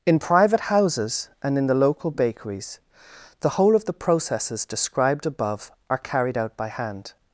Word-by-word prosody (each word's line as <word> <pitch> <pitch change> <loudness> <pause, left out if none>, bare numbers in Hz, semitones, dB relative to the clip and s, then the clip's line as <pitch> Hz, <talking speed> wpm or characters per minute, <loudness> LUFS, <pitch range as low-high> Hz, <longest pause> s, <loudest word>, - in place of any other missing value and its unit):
In 170 -2 +5
private 205 +8 +4
houses 170 - +1
and 140 0 0
in 135 - +1
the 130 - +3
local 140 +5 +2
bakeries 110 -8 -4 0.6
the - - 0
whole 205 +3 +6
of 215 - -1
the 180 - -4
processes 160 - -1
described 135 +6 0
above 105 -8 -4 0.2
are 130 - +1
carried 125 -2 -2
out 110 0 -4
by 110 - -5
hand. 105 -3 -8
135 Hz, 165 wpm, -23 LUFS, 110-170 Hz, 0.6 s, whole